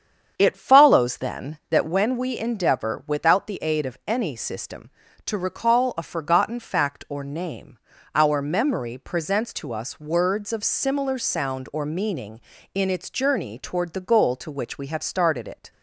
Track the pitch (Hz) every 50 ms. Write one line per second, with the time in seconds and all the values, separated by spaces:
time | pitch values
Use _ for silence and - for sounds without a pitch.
0 | _ _ _ _ _ _ _ - 196 190 - - - - 262 277 302 285 196 135
1 | 120 127 - - - 120 73 69 92 139 156 _ _ _ 160 151 - 160 165 190
2 | 202 247 254 233 254 254 262 - - 240 233 185 185 156 135 - - 113 110 -
3 | - 151 147 147 - 160 175 196 - - 202 - - 156 156 151 143 131 - _
4 | _ - 220 254 226 156 123 - - - 101 92 - - 92 65 - - _ _
5 | _ _ _ - _ - 220 190 175 185 _ - - 233 233 247 254 254 - -
6 | 160 - - 170 147 147 170 185 - - 233 240 - - - 170 147 143 _ _
7 | - _ 143 143 139 139 143 160 185 170 123 92 65 - 117 _ _ _ _ _
8 | _ _ _ 143 156 151 151 143 139 147 160 202 262 302 233 147 123 117 120 135
9 | _ - - 170 151 165 196 208 233 - - - - 139 117 107 117 - - _
10 | 151 151 165 170 180 185 196 208 202 - 226 214 - - - - - 269 277 285
11 | 277 269 269 247 - - - 170 143 135 131 131 131 - - 156 147 147 160 180
12 | 208 220 185 135 110 104 110 110 _ _ - - - _ _ 196 196 190 185 175
13 | - - - - 262 285 277 208 143 104 107 - - - - 180 175 175 - 190
14 | 180 - 233 220 175 123 127 - - 160 143 139 123 - - - 139 135 160 151
15 | - - - 185 180 165 147 127 110 98 - _ - - _ _